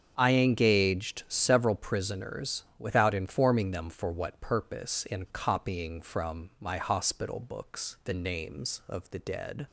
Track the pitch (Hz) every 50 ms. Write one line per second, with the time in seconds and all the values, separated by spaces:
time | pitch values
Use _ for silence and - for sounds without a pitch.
0 | _ _ _ - 123 127 131 127 127 127 120 107 117 110 104 101 95 95 95 95
1 | 107 - - - - - - - - - 127 123 120 113 104 - - - 113 101
2 | 90 98 104 95 - - - - - - - - - - _ _ 117 113 - 120
3 | 107 107 101 98 95 - - - 131 127 123 117 101 92 90 85 82 85 - -
4 | - 90 85 82 85 - - _ - - 117 110 - - - - - - - -
5 | - - 107 95 92 _ - - - - 101 92 - - 92 87 82 80 82 82
6 | - - - 98 82 82 82 82 82 92 _ _ 104 90 90 92 - - 101 92
7 | - - - _ 110 - 92 110 117 123 - 104 - _ - - - - - _
8 | _ - 92 90 87 92 90 82 80 - - - - - - - _ - - 92
9 | - - - 90 _ - 92 92 92 90 - - 143 -